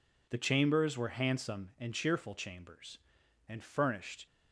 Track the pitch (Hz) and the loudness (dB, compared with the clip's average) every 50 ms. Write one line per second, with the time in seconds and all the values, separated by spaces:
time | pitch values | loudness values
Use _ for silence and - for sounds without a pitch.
0 | _ _ _ _ _ _ - 120 - - 139 135 143 147 151 156 156 156 135 123 | _ _ _ _ _ _ -6 -4 0 4 6 6 6 6 6 4 4 2 0 -2
1 | 120 107 - 123 131 131 131 127 - - 107 98 95 92 - _ 120 120 117 - | -4 -4 -2 0 0 0 0 0 -2 -6 -6 -6 -8 -12 -12 _ -8 -6 -4 0
2 | - 156 165 160 - 113 101 - - 104 90 90 87 87 82 - - - - - | 2 2 2 2 -2 -8 -8 -8 -8 -10 -10 -12 -16 -18 -18 -18 -16 -16 -16 -16
3 | _ _ _ _ _ _ _ _ _ - 113 110 - - - - 143 135 113 95 | _ _ _ _ _ _ _ _ _ -10 -10 -10 -10 -4 2 2 2 2 2 -2
4 | - - - - - _ _ _ _ _ | -6 -12 -12 -14 -16 _ _ _ _ _